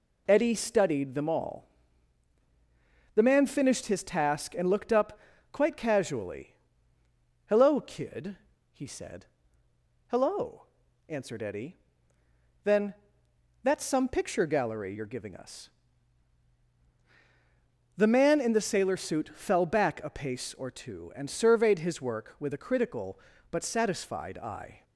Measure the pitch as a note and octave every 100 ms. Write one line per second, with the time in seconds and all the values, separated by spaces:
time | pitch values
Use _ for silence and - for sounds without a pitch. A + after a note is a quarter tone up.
0 | _ _ - G#3 A#3 A3+ - A3+ F#3+ C#3+
1 | C#3 C3+ D3+ D#3 - - _ _ _ _
2 | _ _ _ _ _ _ _ _ _ _
3 | _ - A#3 C#4 C#4 - C4+ B3 - F#3+
4 | - F3+ D3 D3 - E3 F3+ G3+ - A3
5 | G#3 - - _ _ - D4+ - A#3 G#3
6 | E3+ C3+ F2+ C#2 C2+ _ _ _ _ _
7 | _ _ _ _ _ G#3+ C#4 C#4 - -
8 | B2+ - E3+ F#3+ _ _ _ _ C#3 -
9 | F2 F2+ - _ _ _ _ _ _ _
10 | _ A#3+ C#4 G4+ - - - _ _ _
11 | - D3+ - A2+ G#2+ G2+ C#3 - _ _
12 | _ _ _ _ _ _ G3+ G#3 G3+ -
13 | _ _ _ _ _ _ B3+ D4+ - C4
14 | C4 F4+ F#4 - - D3 A#2+ A2 F#2+ G#2
15 | G#2+ A#2 G2+ E2+ - - - _ _ _
16 | _ _ _ _ _ _ _ _ _ _
17 | _ _ _ _ _ _ _ _ _ -
18 | G#3+ B3 C#4+ D4+ A#3 G#3+ - G3+ F#3+ F#3
19 | - D#3 - - - F3+ F3 G#3+ F#3 -
20 | - - C3+ B2 - - C3 - B2+ F2+
21 | E2+ - C#3+ - A3+ A#3 A3 F#3 F3 D#3
22 | B2+ A2 - - D3 C#3+ - B3+ A#3+ B2
23 | F#2+ - - _ _ E3 - A#3 A3+ E3
24 | - F#2+ D#2+ - A#2 F#2+ - - _